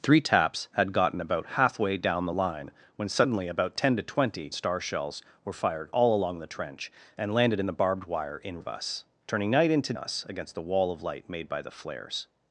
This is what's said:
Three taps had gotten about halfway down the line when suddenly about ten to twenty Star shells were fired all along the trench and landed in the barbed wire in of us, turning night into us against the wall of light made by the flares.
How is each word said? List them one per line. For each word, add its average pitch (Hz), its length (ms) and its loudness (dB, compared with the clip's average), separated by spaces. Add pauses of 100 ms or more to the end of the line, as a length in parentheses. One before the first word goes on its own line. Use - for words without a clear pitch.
Three 151 180 8
taps 85 520 2
had 98 200 2
gotten 90 280 2
about 82 240 0
halfway 113 520 2
down 90 280 0
the 85 80 -2
line 85 400 -2 (240)
when 107 140 -4
suddenly 107 400 2
about 90 260 0
ten 131 220 2
to 95 60 -2
twenty 95 480 -2
Star 90 280 -2
shells 76 440 -4 (200)
were 98 100 -8
fired 80 380 -4
all 120 240 4
along 90 240 0
the 80 80 -10
trench 71 460 -10 (240)
and 104 160 -2
landed 117 260 4
in 98 60 0
the 95 80 -2
barbed 95 320 0
wire 76 320 -4
in 87 240 -10
of 80 100 -12
us, - 380 -8 (220)
turning 104 240 0
night 156 180 4
into 147 260 0
us - 320 -8
against 90 280 -10
the 87 60 -6
wall 90 300 0
of 80 100 -8
light 80 280 -8
made 82 180 -8
by 73 140 -4
the 71 100 -12
flares. - 560 -10 (220)